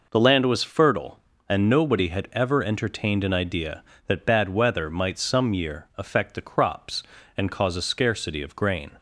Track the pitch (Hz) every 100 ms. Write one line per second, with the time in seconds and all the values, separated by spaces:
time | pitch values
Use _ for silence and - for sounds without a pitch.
0 | _ 113 120 135 127 117 - - 156 98
1 | 65 - _ _ _ 101 104 139 160 107
2 | 87 92 - 113 127 143 101 107 110 -
3 | 107 101 98 92 87 87 78 - _ -
4 | - - - 113 98 95 120 101 78 85
5 | 95 90 - 131 127 95 80 73 - -
6 | - 113 101 - - - 113 76 - -
7 | - - - - 98 - 95 87 - -
8 | 123 107 - 76 73 - 101 87 71 -